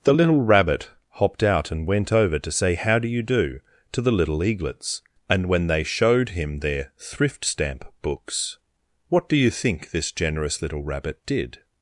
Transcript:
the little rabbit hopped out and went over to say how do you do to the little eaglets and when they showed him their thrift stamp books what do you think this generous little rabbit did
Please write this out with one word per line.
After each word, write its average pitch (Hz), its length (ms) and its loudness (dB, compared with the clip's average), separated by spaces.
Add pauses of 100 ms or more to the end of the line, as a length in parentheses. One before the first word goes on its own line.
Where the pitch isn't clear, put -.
the 139 100 6
little 160 300 4
rabbit 98 500 4 (180)
hopped - 340 0
out 90 280 2
and 80 140 -4
went 98 240 0
over 98 300 2
to 78 120 -8
say 90 240 0
how 113 220 0
do 117 100 -2
you 120 140 -2
do 104 380 0 (320)
to - 80 -2
the 123 120 2
little 78 300 2
eaglets 90 600 -4 (260)
and 92 200 0
when 87 200 2
they 80 160 0
showed 120 460 2
him 76 300 -6
their 71 400 -6
thrift - 440 -4
stamp 69 400 -4 (200)
books - 560 -6 (500)
what 170 180 0
do 156 80 0
you 131 140 4
think - 400 -4
this - 220 -4
generous 78 500 -4
little 76 220 -6
rabbit 73 420 -8
did 80 340 -6 (220)